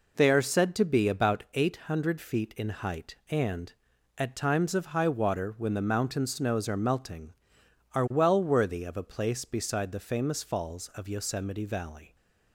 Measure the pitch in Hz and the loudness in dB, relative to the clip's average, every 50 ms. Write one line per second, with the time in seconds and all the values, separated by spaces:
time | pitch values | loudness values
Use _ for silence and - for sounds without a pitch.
0 | _ _ _ - 147 139 139 143 131 - - 180 180 185 175 - 208 165 139 117 | _ _ _ 4 6 8 8 6 4 4 2 2 2 2 2 0 2 4 4 4
1 | 104 101 98 95 117 107 104 - - _ - 131 147 175 - - - - 156 160 | 4 4 4 4 4 4 4 2 -4 _ -2 0 0 0 0 -4 -6 -2 -2 0
2 | 147 165 165 156 - - - 113 110 - - - 110 107 98 - - 98 85 80 | 0 -2 -4 -4 -6 -2 -2 -2 -2 -2 -6 -6 -4 -4 -4 -4 -6 -6 -6 -6
3 | - - - _ _ - 151 156 135 104 90 85 87 - _ _ _ _ _ _ | -10 -14 -20 _ _ -4 -2 0 0 0 -2 -4 -8 -12 _ _ _ _ _ _
4 | _ _ _ - 135 127 127 - 147 143 143 160 175 170 - 190 170 - - 165 | _ _ _ -6 -6 -6 -4 -4 0 2 2 2 2 0 0 -4 -4 -2 -2 0
5 | 165 165 139 113 110 101 95 92 92 104 107 110 113 110 104 101 98 104 110 117 | 0 0 2 2 2 2 2 0 -2 -4 -4 -4 -2 -2 0 0 0 2 2 2
6 | 127 127 - 143 131 127 - - 143 120 117 110 101 117 101 98 107 120 131 127 | 0 0 -2 -4 -4 -4 -2 -2 0 0 0 0 0 -2 -2 0 0 0 0 -2
7 | 127 - 90 80 80 80 - _ _ _ _ _ _ _ _ _ _ _ - 131 | -4 -10 -14 -14 -14 -16 -20 _ _ _ _ _ _ _ _ _ _ _ -2 -2
8 | 127 123 127 151 160 170 190 196 185 156 143 123 110 90 87 87 87 87 85 101 | 0 0 2 2 4 4 4 4 4 4 4 4 4 2 -2 -6 -6 -6 -6 -8
9 | 90 - - - 107 110 123 123 - _ - 113 - - - 104 101 95 95 101 | -10 -8 -6 -2 -2 -2 -2 -2 -6 _ -6 -4 -4 -2 -2 -2 -2 -4 -6 -10
10 | - - 123 117 127 147 151 - - - - 98 85 82 85 90 - - - - | -6 -4 -2 -2 -2 -2 -4 -4 -6 -4 -4 -4 -4 -4 -8 -12 -12 -12 -12 -12
11 | 95 98 101 104 - - - 98 95 98 98 104 107 104 110 95 87 78 78 76 | -8 -6 -6 -6 -4 -4 -4 -4 -4 -4 -4 -6 -4 -4 -4 -6 -6 -8 -12 -16
12 | 80 - _ _ _ _ _ _ _ _ | -20 -20 _ _ _ _ _ _ _ _